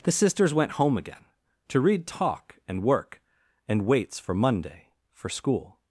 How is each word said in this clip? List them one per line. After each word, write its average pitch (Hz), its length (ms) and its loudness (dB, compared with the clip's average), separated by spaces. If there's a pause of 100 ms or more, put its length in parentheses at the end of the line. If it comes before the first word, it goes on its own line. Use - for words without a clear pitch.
The 175 80 2
sisters 185 400 2
went 151 220 0
home 143 240 2
again, - 280 -10 (420)
to 139 120 0
read 170 280 2
talk - 500 -6 (100)
and 95 140 -4
work, 117 400 -2 (460)
and 107 180 0
waits 120 340 0
for - 140 -6
Monday, 104 540 -2 (240)
for - 180 -12
school. - 480 -6 (140)